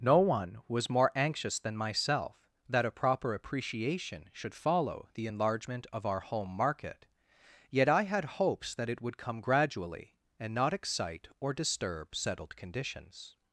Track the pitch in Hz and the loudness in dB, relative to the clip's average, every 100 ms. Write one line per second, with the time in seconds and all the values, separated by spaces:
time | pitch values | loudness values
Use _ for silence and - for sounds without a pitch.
0 | 120 160 190 117 90 110 - 120 117 127 | 8 8 6 2 -2 -10 -4 -2 2 4
1 | 131 135 147 151 104 - 110 110 110 101 | 4 4 0 0 -4 -4 -4 -2 -2 -2
2 | - 143 69 - _ _ - 123 117 - | 0 0 -2 -10 _ _ 0 2 2 2
3 | 131 127 127 104 - 139 - 117 117 180 | 2 2 0 -4 -4 -6 -4 -2 -2 -2
4 | - 82 - - 113 - 151 180 135 - | -6 -12 -14 -10 -10 -2 2 2 2 -4
5 | - - 110 107 107 113 - 123 - 113 | -10 -6 -6 2 2 2 -4 -8 -6 -4
6 | 101 95 - 110 95 92 127 147 - - | -2 -2 -2 -4 -4 0 0 0 -8 -12
7 | _ _ _ _ - - _ 131 135 170 | _ _ _ _ -20 -20 _ 4 6 6
8 | 202 202 143 - 190 110 - - 117 120 | 4 -2 -2 2 2 2 -6 -6 -4 -2
9 | 117 - - 113 110 135 147 104 87 82 | -6 -6 -6 -4 2 4 4 0 -6 -8
10 | - _ _ _ 110 113 139 196 - - | -12 _ _ _ -6 0 0 0 -4 -4
11 | 90 82 - _ 139 139 160 - 101 80 | -4 -6 -14 _ -4 -2 -2 -2 -4 -4
12 | 78 - 113 87 82 - 92 107 139 - | -8 -6 -4 -6 -10 -12 -8 -6 -6 -10
13 | 73 - - _ _ | -16 -18 -20 _ _